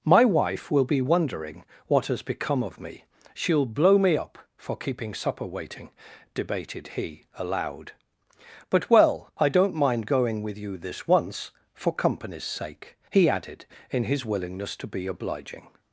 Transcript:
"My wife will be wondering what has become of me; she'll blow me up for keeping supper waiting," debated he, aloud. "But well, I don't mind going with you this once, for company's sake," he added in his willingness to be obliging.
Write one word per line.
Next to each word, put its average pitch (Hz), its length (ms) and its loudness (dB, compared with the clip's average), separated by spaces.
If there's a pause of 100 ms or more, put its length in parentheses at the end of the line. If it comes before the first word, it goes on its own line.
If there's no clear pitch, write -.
"My 202 220 8
wife 117 460 0
will 139 140 4
be 139 160 2
wondering 127 600 -2 (220)
what 139 220 2
has 127 160 -4
become 131 400 -2
of - 160 -8
me; 82 260 -14 (300)
she'll 147 320 0
blow 160 320 4
me 185 180 4
up - 220 -6 (180)
for - 200 -6
keeping 117 380 -6
supper - 320 -4
waiting," 87 440 -8 (440)
debated 92 540 -6
he, 82 360 -8 (100)
aloud. 85 580 -6 (800)
"But 185 200 0
well, 143 480 6
I 147 120 4
don't 180 240 4
mind 127 320 2
going 120 360 0
with 104 140 -6
you 101 220 -8
this 90 280 -10
once, 113 460 0 (220)
for - 180 -2
company's 90 520 -2
sake," - 520 -10 (140)
he 185 180 6
added 90 360 -4 (260)
in 123 140 0
his 120 200 -2
willingness 95 520 -4
to 127 100 -8
be 95 200 -6
obliging. 85 600 -8 (240)